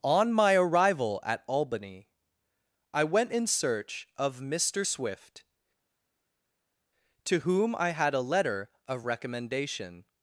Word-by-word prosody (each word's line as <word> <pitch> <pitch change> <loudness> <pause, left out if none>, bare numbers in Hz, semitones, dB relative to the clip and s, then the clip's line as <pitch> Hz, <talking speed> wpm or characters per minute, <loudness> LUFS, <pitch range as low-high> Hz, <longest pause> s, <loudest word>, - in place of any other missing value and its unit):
On 220 +3 +4
my 210 -3 +6
arrival 180 - +3
at 110 +1 -3
Albany, 105 -8 -4 0.9
I 150 - +3
went 215 +10 +1
in 235 0 0
search 110 - -1
of 135 -1 -3
Mister 165 +8 0
Swift, - - -5 1.8
to 180 -3 +2
whom 190 +7 +1
I 175 0 0
had 150 -4 0
a 135 - +2
letter 125 - -1 0.2
of 125 -2 -7
recommendation. 120 -6 -6
145 Hz, 115 wpm, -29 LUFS, 120-190 Hz, 1.8 s, my